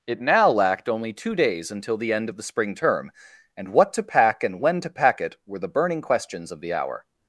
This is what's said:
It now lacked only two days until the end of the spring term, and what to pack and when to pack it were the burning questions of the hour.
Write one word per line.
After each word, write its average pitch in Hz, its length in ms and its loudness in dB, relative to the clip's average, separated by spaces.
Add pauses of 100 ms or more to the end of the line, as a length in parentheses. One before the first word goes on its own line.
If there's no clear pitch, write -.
It 120 120 -6
now 170 300 4
lacked 98 400 2
only 113 240 -4
two 226 220 -6
days 98 360 0
until 104 260 -4
the 113 140 -2
end 110 180 -2
of 101 80 -10
the 107 60 -14
spring 104 320 -4
term, 104 380 -2 (440)
and 95 160 -12
what 185 220 6
to 226 80 -2
pack 117 400 4
and 110 180 -4
when 170 200 2
to 175 100 -10
pack 135 300 2
it 85 160 -6 (100)
were 98 120 -10
the 92 100 -6
burning 160 340 -2
questions 92 500 -4
of 80 80 -12
the 85 120 -6
hour. 67 320 -6 (240)